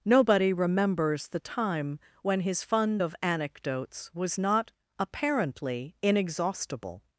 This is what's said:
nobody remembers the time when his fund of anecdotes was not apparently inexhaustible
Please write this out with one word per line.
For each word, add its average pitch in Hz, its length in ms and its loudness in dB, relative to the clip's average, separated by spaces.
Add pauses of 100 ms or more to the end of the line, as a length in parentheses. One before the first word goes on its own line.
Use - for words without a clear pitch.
nobody 208 460 6
remembers 175 760 0
the 175 120 -6
time 156 600 -4 (240)
when 190 180 0
his 185 220 -2
fund 214 400 0
of 165 220 -2
anecdotes 147 920 -4
was 175 240 -4
not 202 360 0 (260)
apparently 156 1040 -2
inexhaustible 175 1000 -2 (140)